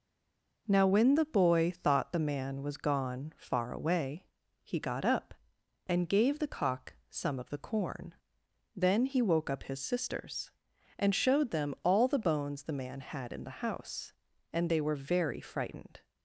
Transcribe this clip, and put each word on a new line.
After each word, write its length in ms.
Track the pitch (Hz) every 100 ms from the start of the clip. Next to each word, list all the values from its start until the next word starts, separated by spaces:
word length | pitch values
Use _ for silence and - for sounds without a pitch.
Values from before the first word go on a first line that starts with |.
| _ _ _ _ _ _ -
Now 200 | 196 190
when 260 | 202 240
the 120 | 285
boy 460 | 302 202 175 165 170
thought 400 | - - 139 -
the 80 | 170
man 440 | 151 143 135 139
was 140 | 143 143
gone 560 | 151 139 131 123 151 -
far 340 | - 123 120
away, 540 | 131 151 180 135 151 _ _ _ _
he 160 | - 160
got 260 | 135 123 202
up, 300 | 254 - - _ _ _ _ -
and 240 | 180 175
gave 300 | 196 247 294
the 80 | 302
cock 460 | - 139 131 - - _
some 300 | - 160 131
of 140 | -
the 80 | 143
corn; 560 | - 214 170 - 147 - _ _ _ _ _
then 300 | 196 180 208
he 160 | 262 262
woke 260 | 220 160 156
up 160 | 139
his 160 | - 135
sisters 720 | - 247 - - - - - _ _ _ _ -
and 160 | 202
showed 380 | 196 - 285 277
them 240 | 160 147 -
all 240 | 180 196 254
the 100 | 262
bones 460 | 185 151 143 143
the 100 | -
man 280 | 139 127 131
had 300 | - 143 123
in 120 | 135
the 180 | - -
house, 500 | 240 - - - - _ _ _ _
and 200 | 175 170
they 100 | 160
were 140 | 151
very 440 | 147 139 180 156 -
frightened. 600 | - 147 127 - - - _ _